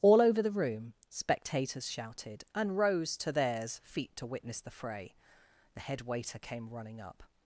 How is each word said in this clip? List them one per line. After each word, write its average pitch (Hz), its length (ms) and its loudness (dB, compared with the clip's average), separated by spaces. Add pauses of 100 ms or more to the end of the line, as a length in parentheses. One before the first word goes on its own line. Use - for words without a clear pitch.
All 208 160 12
over 233 220 6
the 214 100 0
room 117 420 -2 (160)
spectators - 760 -2
shouted 113 560 -10 (120)
and 202 220 0
rose 196 400 2
to - 140 -4
theirs 120 520 0
feet - 320 -8
to - 100 -8
witness 120 340 -8
the - 120 -14
fray. 104 420 -10 (640)
The - 60 -14
head 135 200 -6
waiter 120 380 -6
came 117 300 -10
running 113 300 -12
up. - 240 -14 (220)